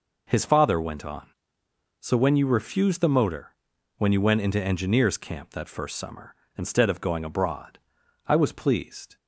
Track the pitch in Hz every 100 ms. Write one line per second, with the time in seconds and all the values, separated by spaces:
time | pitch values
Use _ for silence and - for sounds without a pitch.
0 | _ _ _ 113 - 151 147 85 80 73
1 | - 76 - _ _ _ _ _ _ _
2 | - 120 135 143 135 117 - 190 196 170
3 | 160 135 101 76 - _ _ _ _ _
4 | 104 98 104 110 101 104 95 90 92 120
5 | 113 - - 76 69 85 85 - 73 -
6 | - - - _ _ - 92 - 110 85
7 | 92 82 80 78 92 71 - - _ _
8 | _ _ - 156 151 - 143 104 - -
9 | - _